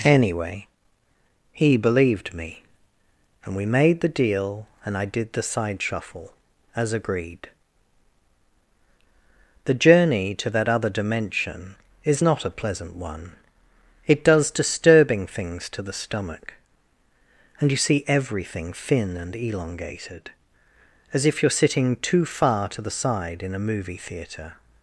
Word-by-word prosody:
Anyway, 105 - +3 0.8
he 145 -4 +4
believed 115 -2 +2
me, 80 -1 -12 0.8
and 95 - -8
we 100 +1 -4
made 155 +9 +4
the 170 - +2
deal 105 -7 -2 0.2
and 105 -2 -5
I 100 - -2
did 110 +2 -6
the 115 - -3
side 105 -5 -4
shuffle, - - -7 0.4
as 115 -1 -2
agreed. 90 -6 -6 2.2
The 135 - +1
journey 155 - +6
to - - -4
that 110 0 0
other 115 -1 +1
dimension 105 -3 -4 0.3
is 150 0 +1
not 160 -5 +2
a - - -3
pleasant 90 -5 -8
one. 85 -1 -12 0.7
It 150 -1 +4
does 155 -2 +6
disturbing 150 - +5
things 90 -3 -9
to - - -8
the 95 -1 -10
stomach, 95 -6 -8 1.1
and 145 - +3
you 135 - 0
see 145 0 +2
everything 105 -11 -2
thin 100 - -2
and 85 +3 -10
elongated, 90 -8 -9 0.8
as 140 +1 0
if 155 0 +2
you're 150 - +6
sitting 130 -3 +2
too 180 -2 +1
far 115 -11 0
to 105 - -10
the 105 -2 -8
side 95 -10 -4
in 95 0 -7
a 95 - -6
movie 100 -4 -5
theater. - - -13
110 Hz, 135 wpm, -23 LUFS, 95-135 Hz, 2.2 s, journey